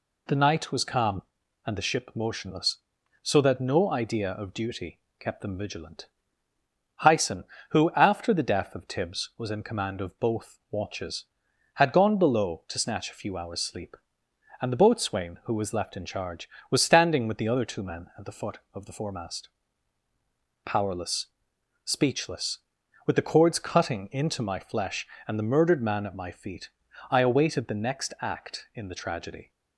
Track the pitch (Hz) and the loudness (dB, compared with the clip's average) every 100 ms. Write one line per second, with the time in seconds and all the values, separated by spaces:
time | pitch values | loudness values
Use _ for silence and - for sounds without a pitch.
0 | _ _ - 139 143 156 - 127 - 131 | _ _ -4 2 4 2 -2 -4 -2 0
1 | 110 98 _ _ _ _ - 104 - 131 | 0 -2 _ _ _ _ -8 -4 -2 -4
2 | - 117 110 107 98 87 - - _ _ | -6 -6 -4 -4 -10 -4 -4 -4 _ _
3 | _ _ - 151 135 127 127 147 196 135 | _ _ 2 4 4 2 2 2 2 0
4 | 113 113 95 92 98 - 113 - 85 - | -2 -2 -2 -4 -8 -6 -6 -6 -10 -12
5 | _ _ 113 - 104 92 101 85 80 82 | _ _ -8 -6 -8 -6 -8 -8 -14 -18
6 | - _ _ _ _ _ _ _ _ - | -20 _ _ _ _ _ _ _ _ 4
7 | 156 160 - 92 - - - 156 156 - | 6 6 0 -4 -10 -20 2 4 4 6
8 | 175 208 - 185 123 98 - - - - | 6 6 2 2 2 0 0 -12 -10 -6
9 | 87 90 - - 113 107 - 110 95 95 | -6 -6 -10 -8 -6 -6 -6 -4 -4 -4
10 | 92 _ 117 113 - - _ 104 101 - | -8 _ 0 0 -8 -20 _ -6 -6 -8
11 | 82 - - _ _ _ _ - 139 175 | -10 -10 -14 _ _ _ _ 2 4 6
12 | 202 214 165 113 95 82 - - - 101 | 4 6 4 4 0 -4 -8 -6 -4 -4
13 | - - 104 90 85 85 - 92 - - | -6 -8 -8 -6 -8 -8 -8 -8 -12 -18
14 | _ _ _ _ _ - 127 123 208 240 | _ _ _ _ _ -8 -6 6 6 6
15 | - 104 87 87 - 110 104 110 98 101 | -2 -4 -6 -10 -4 -4 -2 -2 -4 -8
16 | 90 98 90 85 - - - 131 - 165 | -8 -6 -6 -8 -14 -18 -2 0 6 6
17 | 170 147 113 110 110 127 113 - 95 82 | 6 2 0 -2 0 0 -2 -6 -8 -10
18 | 87 - 104 - 110 - _ 104 98 - | -14 -14 -14 -10 -10 -10 _ -16 -14 -10
19 | 107 92 87 - - _ _ _ _ _ | -8 -8 -10 -12 -14 _ _ _ _ _
20 | _ _ _ _ _ _ - 107 101 87 | _ _ _ _ _ _ -4 -2 0 -4
21 | 85 - - _ _ _ _ _ - - | -6 -6 -8 _ _ _ _ _ -8 0
22 | 147 - - - - - _ _ _ _ | 0 -2 -10 -8 -8 -8 _ _ _ _
23 | - - - 156 170 - - 170 - 113 | 0 0 4 6 6 2 0 2 2 -4
24 | 95 135 156 - 107 92 - 113 95 - | -6 -4 -2 -2 -4 -4 -4 -4 -4 -6
25 | - - - 107 107 143 165 165 110 104 | -10 -14 -6 -4 2 4 4 4 2 -2
26 | 104 92 90 - 104 87 - _ _ - | -4 -8 -12 -10 -12 -12 -16 _ _ -20
27 | - 131 127 127 156 147 117 107 113 - | 0 4 4 4 2 0 -4 -4 -4 -4
28 | - - 113 87 - - - - 98 87 | -8 -6 -6 -6 -10 -16 -14 -12 -10 -6
29 | 92 85 85 80 - _ _ | -4 -6 -8 -14 -18 _ _